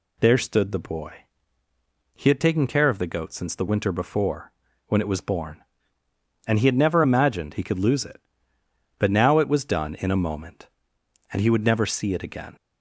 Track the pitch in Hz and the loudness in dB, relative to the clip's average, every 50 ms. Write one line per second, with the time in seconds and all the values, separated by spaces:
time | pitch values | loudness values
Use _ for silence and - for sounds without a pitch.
0 | _ _ _ _ - 113 123 127 - - - 113 98 98 101 90 - - 85 80 | _ _ _ _ 4 4 4 4 0 0 0 0 0 0 -4 -8 -6 -6 -8 -8
1 | 76 76 - - _ _ _ _ _ _ _ _ _ _ _ _ _ _ _ _ | -8 -12 -16 -20 _ _ _ _ _ _ _ _ _ _ _ _ _ _ _ _
2 | _ _ _ - - 233 - - - 165 160 160 143 123 - 147 151 143 110 92 | _ _ _ 0 2 2 2 4 2 0 2 2 -2 0 2 2 2 2 2 0
3 | 92 85 - 85 80 - - - 92 82 - - 95 87 107 104 - 101 87 90 | -4 -4 -4 -8 -8 -8 -10 -10 -8 -8 -4 -4 -2 0 0 0 0 -2 -2 -2
4 | 87 - - 107 101 92 73 78 - - _ _ _ _ _ _ _ _ 110 104 | -6 -4 -2 -2 -2 -2 -4 -6 -10 -18 _ _ _ _ _ _ _ _ 0 0
5 | 101 104 98 95 - - 98 87 80 78 78 - _ _ _ _ _ _ _ _ | 0 0 -2 -4 -2 -4 -4 -4 -4 -8 -12 -16 _ _ _ _ _ _ _ _
6 | _ _ _ _ _ _ _ _ _ - 110 110 120 135 123 127 147 156 165 170 | _ _ _ _ _ _ _ _ _ 0 0 2 2 2 4 4 2 2 4 2
7 | 156 135 123 127 139 143 110 90 78 73 - - 90 - 98 92 95 110 139 135 | 2 4 4 4 2 2 0 -2 -8 -6 -6 -8 -4 -4 -2 0 2 0 0 0
8 | - - - - _ _ _ _ _ _ _ _ _ _ _ _ _ _ _ _ | -4 -10 -14 -20 _ _ _ _ _ _ _ _ _ _ _ _ _ _ _ _
9 | 110 98 98 107 117 135 151 156 151 - 143 143 127 - 98 80 78 78 78 - | 0 2 4 4 4 6 4 4 2 2 0 -2 0 -2 -2 -2 -2 -4 -6 -4
10 | - 95 95 98 90 80 76 76 78 80 - _ - _ _ _ _ _ _ _ | -2 0 0 0 0 -2 -4 -8 -10 -16 -20 _ -20 _ _ _ _ _ _ _
11 | _ _ _ _ _ _ - 98 104 113 113 113 107 117 117 110 107 - - - | _ _ _ _ _ _ -4 0 2 2 2 2 2 0 2 2 0 -2 -2 -6
12 | - 101 92 85 - - - 80 80 - - _ _ _ _ _ | -4 -4 -4 -4 -6 -10 -12 -14 -14 -14 -18 _ _ _ _ _